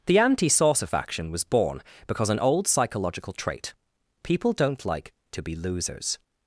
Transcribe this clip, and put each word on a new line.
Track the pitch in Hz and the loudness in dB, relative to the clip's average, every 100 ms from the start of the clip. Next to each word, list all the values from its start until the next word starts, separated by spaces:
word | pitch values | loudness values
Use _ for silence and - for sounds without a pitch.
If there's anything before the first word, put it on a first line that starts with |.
The | - 185 | 4 4
anti | 240 262 156 | 6 4 4
saucer | - 156 143 | 4 4 2
faction | 98 76 - - 82 | 0 -4 -4 -6 -6
was | 82 | -6
born | - 123 82 67 - - - | 0 2 2 -4 -14 -20 -8
because | 110 104 | -2 0
an | 107 | 2
old | 131 165 - | 2 2 2
psychological | - 120 110 90 87 - | 0 0 -2 -4 -4 -12
trait, | - - 73 - - _ _ _ _ | -6 -6 -6 -12 -16 _ _ _ _
people | - 175 240 | -2 0 0
don't | 226 139 135 | 0 0 0
like | 92 78 - _ _ | -4 -6 -8 _ _
to | - | -10
be | 82 80 | -8 -6
losers. | 90 90 - - - - _ _ | -4 -4 -4 -6 -8 -8 _ _